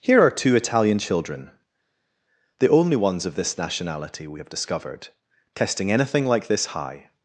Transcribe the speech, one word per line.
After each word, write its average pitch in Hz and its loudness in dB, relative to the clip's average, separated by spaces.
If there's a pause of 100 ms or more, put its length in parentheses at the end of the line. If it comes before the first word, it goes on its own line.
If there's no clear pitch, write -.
Here 254 6
are 156 6
two 127 2
Italian 110 2
children, 78 -4 (1080)
the 135 4
only 160 4
ones 92 0
of 87 -6
this - -6
nationality 78 -8
we 76 -14
have 78 -16
discovered - -8 (440)
testing 101 -2
anything 135 0
like 120 0
this 104 0
high. 71 -12 (140)